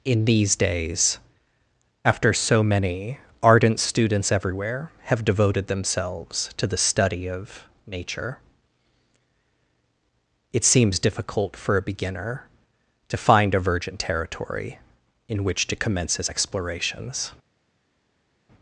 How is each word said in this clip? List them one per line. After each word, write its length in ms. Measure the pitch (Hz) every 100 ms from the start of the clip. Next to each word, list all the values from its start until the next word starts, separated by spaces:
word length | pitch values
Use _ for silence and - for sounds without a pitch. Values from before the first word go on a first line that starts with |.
In 220 | 135 117
these 300 | 110 110 101
days, 640 | - 95 87 82 85 - - _ _ _ _ _ _ _ _
after 300 | 120 - 113
so 300 | 98 - 117
many 560 | 107 101 95 90 104 139 - _
ardent 360 | 113 113 113 110
students 520 | - - 113 104 -
everywhere 580 | 101 95 92 104 127 160 _
have 180 | - 120
devoted 440 | 110 98 101 98 98
themselves 840 | 98 92 - 90 90 71 - - -
to 80 |
the 120 | 107 98
study 520 | - - 95 90 90
of 380 | 92 101 - - _
Nature, 540 | - 92 87 - 117 - _ _ _ _ _ _ _ _ _ _ _ _ _ _ _ _ _ _ _ _ _
it 100 | 117
seems 340 | - 131 110 95
difficult 580 | 107 - - - 101
for 220 | - - 98
a 60 |
beginner 640 | 101 98 92 92 104 139 - _ _ _ _ _ _
to 80 | -
find 360 | - 110 104
a 60 | 95
virgin 360 | 92 87 92 95
territory 800 | - 82 82 - - - 78 - _ _ _ _ -
in 160 | 104
which 240 | 98 85 -
to 80 |
commence 420 | - - 92 85 -
his 140 | -
explorations. 1040 | - - 101 87 85 - - 117 - - - _ _ _ _ _ _ _ _ _ _ _ _